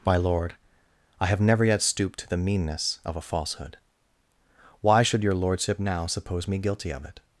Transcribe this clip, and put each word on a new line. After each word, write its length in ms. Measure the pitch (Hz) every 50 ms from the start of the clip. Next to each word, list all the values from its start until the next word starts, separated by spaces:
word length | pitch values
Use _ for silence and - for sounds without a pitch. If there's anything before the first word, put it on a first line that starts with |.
| _
'My 140 | 98 92
Lord, 380 | 87 90 90 87 85 85 87 - _ _ _ _ _ _ _ _ _ _ _ _ _
I 80 | 98
have 140 | 87 104 92
never 220 | 104 110 113 110 113
yet 180 | 113 107 101
stooped 380 | - - - - 101 92 - -
to 100 | - -
the 80 | 90
meanness 640 | 87 90 98 101 98 85 78 76 78 - - - - -
of 100 | 87 82
a 60 | 82
falsehood. 560 | - - - 82 76 - - - 69 - - - _ _ _ _ _ _ _ _ _ _ _ _ _ _ _ _ - - - _
Why 220 | - 104 107 113 120
should 180 | - - 110
your 140 | 104 101 95
Lordship 440 | 92 90 92 92 90 - - 101 -
now 280 | 101 101 92 85 82
suppose 400 | 85 - 101 - - 92 87 85
me 100 | 98 98
guilty 340 | 95 98 101 101 - - 87
of 140 | 73 67 -
it? 160 | 78 - - _ _ _ _